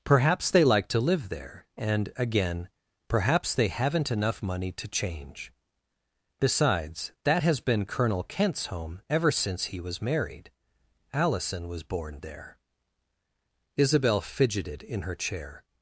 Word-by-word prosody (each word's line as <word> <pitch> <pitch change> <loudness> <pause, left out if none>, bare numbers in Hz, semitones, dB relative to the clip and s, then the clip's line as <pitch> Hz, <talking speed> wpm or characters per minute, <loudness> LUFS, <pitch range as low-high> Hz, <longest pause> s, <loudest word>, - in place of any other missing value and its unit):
"Perhaps 145 +5 +5
they 180 -3 +8
like 105 -9 +5
to 115 - +2
live 140 - +1
there, - - -11
and, 105 -1 -1
again, 95 -8 -1 0.4
perhaps - - +2
they - - +3
haven't 145 +3 0
enough 110 0 -1
money 90 -2 -4
to 110 - -8
change. 80 -10 -5 0.9
Besides, 80 0 +1
that 155 +4 +3
has 160 -6 +2
been 110 -5 +1
Colonel 105 -4 0
Kent's 195 - -1
home 85 0 -9
ever 160 +1 +3
since 95 -8 0
he 95 -3 -7
was 90 0 -7
married. - - -3 0.6
Allison 85 -3 0
was 85 -1 -8
born 75 -4 -7
there." 75 -2 -14 1.2
Isabel 135 -7 +4
fidgeted 105 - -1
in - - -6
her - - -5
chair. - - -6
105 Hz, 135 wpm, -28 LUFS, 90-135 Hz, 1.2 s, they